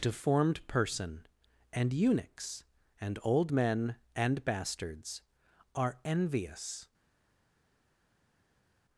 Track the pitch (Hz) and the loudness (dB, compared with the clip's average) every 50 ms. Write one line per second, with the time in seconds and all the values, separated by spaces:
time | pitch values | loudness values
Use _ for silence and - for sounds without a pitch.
0 | - 120 107 - - 147 139 143 151 160 160 - - - - 123 110 - - - | 0 0 -2 0 2 4 4 4 4 4 2 -2 -6 -2 2 2 2 2 0 -6
1 | 98 85 78 82 - - _ _ _ _ _ _ _ _ - 123 123 123 127 147 | -6 -6 -8 -12 -14 -20 _ _ _ _ _ _ _ _ -2 0 0 0 2 2
2 | 202 254 233 131 - - _ - - - - - - _ _ _ _ _ _ _ | 4 4 4 2 0 -4 _ -14 -12 -12 -12 -12 -16 _ _ _ _ _ _ _
3 | 101 101 101 101 - 113 120 151 175 156 143 131 123 113 110 110 117 117 120 - | -6 -6 -6 -2 2 4 4 4 4 2 2 2 2 2 2 0 -2 -2 -4 -8
4 | _ _ _ 117 117 123 135 135 - 131 110 95 90 - - - 92 82 78 78 | _ _ _ 0 0 2 0 0 0 -2 -2 -2 -4 -6 -6 -6 -8 -8 -8 -10
5 | - - - - _ _ _ _ _ _ _ _ _ _ _ 139 127 123 123 - | -12 -12 -14 -14 _ _ _ _ _ _ _ _ _ _ _ -2 -2 -2 -2 -4
6 | _ 156 156 175 180 165 143 117 90 78 73 - - - - - - _ _ _ | _ -2 0 0 0 2 0 -2 -2 -4 -10 -12 -12 -10 -12 -12 -14 _ _ _
7 | _ _ _ _ _ _ _ _ _ _ _ _ _ _ _ _ _ _ _ _ | _ _ _ _ _ _ _ _ _ _ _ _ _ _ _ _ _ _ _ _
8 | _ _ _ _ _ _ _ _ _ _ _ _ _ _ _ _ _ _ _ | _ _ _ _ _ _ _ _ _ _ _ _ _ _ _ _ _ _ _